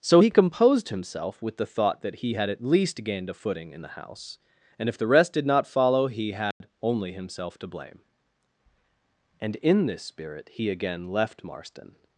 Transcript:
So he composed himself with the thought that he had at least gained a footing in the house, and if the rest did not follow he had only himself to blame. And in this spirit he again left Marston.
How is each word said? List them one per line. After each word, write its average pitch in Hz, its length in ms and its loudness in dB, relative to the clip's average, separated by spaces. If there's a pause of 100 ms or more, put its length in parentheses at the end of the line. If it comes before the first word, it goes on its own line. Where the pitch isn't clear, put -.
So 170 200 8
he 214 120 8
composed 220 600 4
himself 90 520 -8
with 110 140 -6
the 110 100 -2
thought - 360 0
that 101 140 -6
he 120 180 -4
had 104 140 -2
at 101 140 -6
least 160 400 0
gained 95 260 -6
a 90 60 -8
footing 82 380 -6
in 78 100 -14
the 73 160 -14
house, - 420 -16 (380)
and 117 120 -2
if 113 100 -6
the 113 80 -2
rest 151 260 6
did 143 140 -2
not 139 220 2
follow 131 400 2
he 107 240 -6
had 101 340 -6 (160)
only 110 300 -2
himself 92 460 -10
to 95 100 -12
blame. 78 320 -14 (1400)
And 107 160 -4
in 185 300 2
this 90 160 -6
spirit 76 500 -14
he 110 160 -4
again 90 400 -4
left 107 360 -4
Marston. - 500 -16 (240)